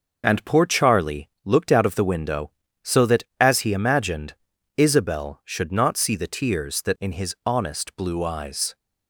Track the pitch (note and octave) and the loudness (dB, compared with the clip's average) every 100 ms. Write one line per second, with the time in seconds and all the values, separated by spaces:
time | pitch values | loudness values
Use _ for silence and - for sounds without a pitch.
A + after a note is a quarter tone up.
0 | _ _ A#2 G#2+ - D3 F3 - C3+ A2 | _ _ 0 0 2 2 2 2 4 4
1 | D#2 D2 C#2+ _ G2 C3+ - B2+ G#2+ - | 2 -8 -12 _ 0 0 4 2 2 0
2 | F#2+ F2 D#2 D2 D2+ _ _ _ - C3+ | -2 -2 -2 -6 -6 _ _ _ 0 2
3 | A#2 F#2+ - _ C3 C3 A2+ G2 A2+ C#3+ | 4 2 0 _ 4 4 0 0 0 0
4 | F#2+ D#2 D2+ - _ _ _ - D3 C#3+ | -2 -6 -8 -16 _ _ _ 2 4 4
5 | F2+ D2+ D2 - - - E2+ G2 C3+ - | 2 -6 -8 -12 -12 -6 -2 0 0 0
6 | - G2 E2+ - C3 F2 C#2+ - - F#2 | -2 -2 -4 -4 -2 -2 -4 -6 -4 -4
7 | G2 E2 F#2 - - B2 F2 D2 - - | -4 -6 -8 -4 -2 -2 -4 -8 -10 -6
8 | F2+ E2+ E2+ D#2+ C#2+ C2+ - - _ _ | -4 -4 -4 -6 -8 -6 -8 -8 _ _